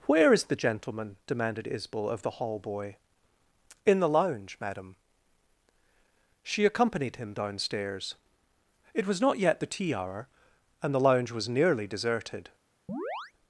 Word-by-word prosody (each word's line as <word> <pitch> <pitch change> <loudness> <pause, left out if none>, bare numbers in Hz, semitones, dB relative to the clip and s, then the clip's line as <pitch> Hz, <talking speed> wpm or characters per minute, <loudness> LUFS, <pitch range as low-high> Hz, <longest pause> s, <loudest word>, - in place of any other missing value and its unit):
"Where - - +8
is - - +5
the - - -1
gentleman?" 110 -3 -3
demanded 115 -1 -3
Isbel - - -5
of - - -5
the - - -5
hall 110 -1 -3
boy. 100 0 -8 0.9
"In 195 -2 +7
the 170 - +4
lounge, 155 - +1
madam." 95 -3 -8 1.5
She 210 - +1
accompanied 205 - +2
him 115 -4 -10
downstairs. 100 -1 -4 0.8
It 225 - -1
was 205 -3 0
not 270 -3 +4
yet 170 -5 +4
the - - -4
tea 180 -7 -2
hour 100 +3 -7 0.5
and 145 -3 -1
the 130 - +3
lounge 125 -3 +5
was 115 0 -3
nearly 130 - +3
deserted. 115 +2 -4
115 Hz, 140 wpm, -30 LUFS, 100-155 Hz, 1.5 s, Where